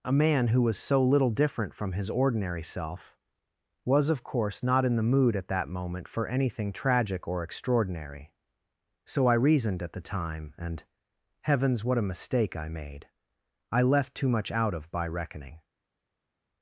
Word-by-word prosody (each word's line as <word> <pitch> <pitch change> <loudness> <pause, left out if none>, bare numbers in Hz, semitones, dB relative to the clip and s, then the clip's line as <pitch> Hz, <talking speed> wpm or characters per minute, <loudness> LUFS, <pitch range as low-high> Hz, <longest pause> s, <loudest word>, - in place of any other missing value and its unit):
A 130 - -4
man 145 -3 +4
who 120 +2 +4
was 115 -5 +1
so 135 -2 +3
little 135 0 +5
different 120 -3 -1
from 100 -2 -5
his 95 +1 -3
ordinary 105 -10 0
self 80 +1 -4 0.7
was, 140 +3 +4
of 145 -7 0
course, 110 -4 -3
not 130 +1 +3
in 125 -2 +2
the 115 - +1
mood 125 -1 +4
at 95 -2 -4
that 95 -1 -1
moment 90 0 -6
for 115 - -3
anything 125 -5 -2
tragic 115 -7 0
or 90 0 -2
extraordinary. 85 - -3 0.7
So 130 -2 +2
I 120 - +6
reasoned 120 - +3
at 85 - -8
the 95 - -8
time, 80 -5 -6
and, 85 -2 -8 0.6
heavens, 135 -6 +1
what 125 -1 +2
a 100 -4 -1
mistake 105 +3 0
I 75 -2 -6
made! 75 -3 -10 0.6
I 125 +2 +4
left 135 0 +2
too 135 - 0
much 115 -5 0
out 115 -3 +1
of 80 -1 -8
by 85 0 -3
reckoning. 80 -2 -8
110 Hz, 170 wpm, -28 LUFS, 85-130 Hz, 0.7 s, I